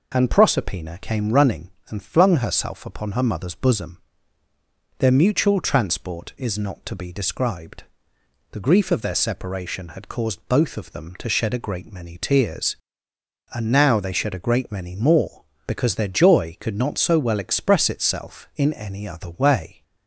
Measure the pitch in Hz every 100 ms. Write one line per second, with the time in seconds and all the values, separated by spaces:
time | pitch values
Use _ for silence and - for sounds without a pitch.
0 | _ 127 127 - 208 - - 90 80 87
1 | - 110 104 123 143 78 85 _ _ 107
2 | - 156 196 160 113 - 87 - - -
3 | 107 107 127 82 90 - 131 113 80 85
4 | _ _ _ _ _ _ _ _ _ _
5 | 127 131 196 - 104 143 - 135 101 -
6 | 92 85 - - 127 104 101 - - 101
7 | 90 90 95 - 123 87 82 - - _
8 | _ _ _ _ _ 107 110 208 - 151
9 | 104 90 - 95 92 95 90 - 87 -
10 | - - 113 - _ 127 160 - - 80
11 | 80 85 113 - 110 117 107 90 - 95
12 | 85 82 - 139 101 78 - - _ _
13 | _ _ _ _ _ 120 113 135 147 110
14 | 95 92 107 90 120 123 120 101 87 92
15 | 127 165 98 - _ _ - 110 123 -
16 | 104 90 185 113 82 82 113 101 135 -
17 | - 165 123 107 95 - - 202 - -
18 | - 87 80 - - - 143 - 104 98
19 | 104 80 87 - 139 117 - - _ _